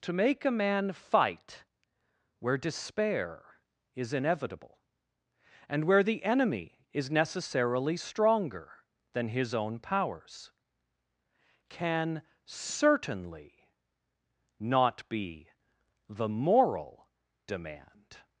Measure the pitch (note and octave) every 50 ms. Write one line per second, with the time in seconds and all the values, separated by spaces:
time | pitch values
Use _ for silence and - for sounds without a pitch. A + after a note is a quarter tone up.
0 | - - F3 F3+ G#3 C4 C#4+ - - C#4 A#3+ A3 G3+ G3+ G3+ G3 G3 G3 F3+ -
1 | - - - G3+ C3+ G#2 E2+ - _ - - - - _ _ _ _ _ _ _
2 | _ _ _ _ _ _ _ _ A#2 A#2+ C3+ C3 - E3+ - - - - - -
3 | G#3+ G#3+ F#3+ B2 F2+ E2+ D#2+ - - - - _ _ _ _ _ _ _ _ B2+
4 | B2+ A2+ C#3+ C3+ C3 D#3 F3 D3+ C3 - F#2+ D#2 - - - _ _ _ _ _
5 | _ _ _ _ _ _ _ _ _ _ - - - - C#3+ D3 D#3 E3 F#3+ G3+
6 | F#3+ G#3 A3+ F3 - G3 A#3 C4+ C4 G#3+ C3 F#2+ E2 - _ _ _ _ - C#3+
7 | C3+ C3+ D#3 D#3 D#3+ D#3 - F#3 - - - C3+ B2 A#2+ B2 B2+ C3 D3+ F3 E3+
8 | - - - - G#3+ A3 A3+ A3 G3 C3+ G2 F2 D#2 - - - _ _ _ _
9 | _ _ _ B2 A#2+ A2 A2+ B2+ C3 A2+ B2 A2+ G#2+ G#2+ A2+ A2+ - - F#3+ G3
10 | F#3 C#3 F2+ D#2 - - - - - - _ _ _ _ _ _ _ _ _ _
11 | _ _ _ _ _ _ _ _ _ _ _ _ _ _ - - F3 E3+ E3 D#3+
12 | D#3+ D#3+ D#3+ D#3 - _ _ _ _ - - - - - - - D4 D4 D4+ -
13 | - - A2+ F#2+ F2+ F2 E2 D#2 D2+ D2 _ _ _ _ _ _ _ _ _ _
14 | _ _ _ _ _ _ _ _ _ _ _ _ G#2+ A#2 C3 C3 B2+ A#2+ - -
15 | - _ A#2 A2 G2+ F2 E2 D#2 D#2+ - _ _ _ _ _ _ _ _ _ _
16 | _ - G#2+ G2 A2+ G#2+ G#2+ A2 C3 E3 G3+ B3+ B3+ E3 G#2 E2+ D2 B1+ - -
17 | - _ _ _ _ _ _ _ _ - G#2 F2+ E2 D#2 D2+ C#2+ B1+ - _ G#2
18 | G2+ _ - - - _ _ _